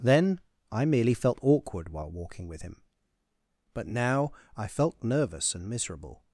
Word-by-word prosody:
Then, 160 +9 +5 0.3
I 125 +7 0
merely 125 -5 +4
felt 125 +1 +1
awkward 130 - +2
while 75 -1 -9
walking 85 0 -12
with 80 -2 -14
him. - - -16 0.9
But - - -7
now 125 +6 +1 0.2
I 110 -1 -6
felt 145 +7 -1
nervous 135 -1 +1
and 90 +3 -10
miserable. 120 0 -6
120 Hz, 150 wpm, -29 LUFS, 90-140 Hz, 0.9 s, Then